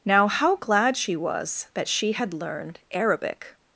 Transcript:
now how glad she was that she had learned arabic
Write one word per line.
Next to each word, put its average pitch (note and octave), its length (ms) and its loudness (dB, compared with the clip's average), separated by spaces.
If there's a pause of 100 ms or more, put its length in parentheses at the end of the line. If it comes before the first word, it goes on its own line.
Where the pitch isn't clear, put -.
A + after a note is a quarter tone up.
now G3+ 240 6
how D#4 280 2
glad A#3 420 2
she - 180 -2
was - 580 -4
that - 140 -4
she G#3+ 260 0
had G#3 200 -4
learned D#3+ 460 -8 (120)
arabic - 640 -2 (200)